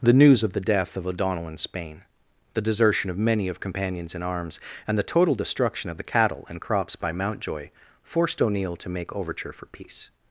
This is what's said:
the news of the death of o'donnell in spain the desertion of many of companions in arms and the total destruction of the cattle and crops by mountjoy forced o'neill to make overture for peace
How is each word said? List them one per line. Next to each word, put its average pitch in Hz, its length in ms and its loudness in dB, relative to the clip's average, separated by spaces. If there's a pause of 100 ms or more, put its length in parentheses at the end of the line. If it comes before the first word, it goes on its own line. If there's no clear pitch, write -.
the 117 100 8
news 135 300 10
of 104 100 -2
the 98 80 -2
death 95 360 0
of 87 80 -6
o'donnell 90 420 -2
in 80 100 -8
spain 80 440 -8 (520)
the 107 80 -2
desertion 107 500 2
of 87 80 -4
many 110 280 2
of 90 120 -6
companions 92 560 -6
in 87 80 -6
arms 87 360 -4 (280)
and 107 100 0
the 104 60 0
total 170 320 2
destruction - 560 -2
of 82 60 -8
the - 60 -10
cattle 110 460 0
and 85 100 -10
crops 98 360 -2
by 87 160 -4
mountjoy 87 580 -4 (320)
forced - 400 -2
o'neill 101 360 0
to - 120 -10
make 90 260 -6
overture 82 380 -6
for - 140 -16
peace - 420 -16 (220)